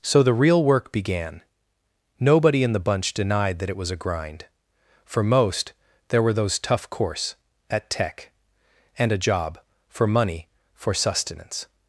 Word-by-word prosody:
So 145 -2 +5
the 125 -2 +4
real 160 +8 +5
work 140 -2 +3
began. 95 -7 -5 0.8
Nobody 145 0 +5
in 120 -3 +1
the 105 - 0
Bunch 95 0 -1
denied 100 -3 -1
that 95 - -5
it 100 - -6
was 95 -1 -5
a - - -5
grind. 80 -3 -7 0.6
For 115 - -1
most, 110 -6 +2 0.4
there 115 - +4
were 115 -1 +3
those 105 -5 0
tough - - -1
course - - -3 0.3
at - - -3
Tech. - - -4 0.7
And 120 -2 +1
a 105 - +1
job, 85 -3 -1 0.3
for 115 - 0
money, 100 -8 0 0.3
for - - -3
sustenance. - - -2
105 Hz, 155 wpm, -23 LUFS, 90-125 Hz, 0.8 s, So